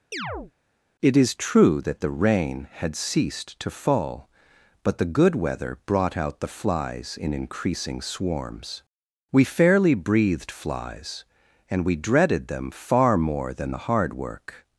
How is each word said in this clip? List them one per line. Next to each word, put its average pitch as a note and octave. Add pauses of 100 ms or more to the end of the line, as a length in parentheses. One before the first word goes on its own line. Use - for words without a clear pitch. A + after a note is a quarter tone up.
(1000)
It C3+
is C3
true G#2
that D2
the D2+
rain D2
had D#2+
ceased -
to -
fall, D2+ (540)
but -
the F#2
good D3+
weather C2+
brought F#2+
out D2+
the -
flies C#2
in D#2
increasing C2+
swarms. C2 (500)
We C3+
fairly F3
breathed G2+
flies, A#1+ (460)
and F#2
we F2+
dreaded G#2
them C2+
far B2
more D2
than C#2
the C2
hard G2
work. B1 (140)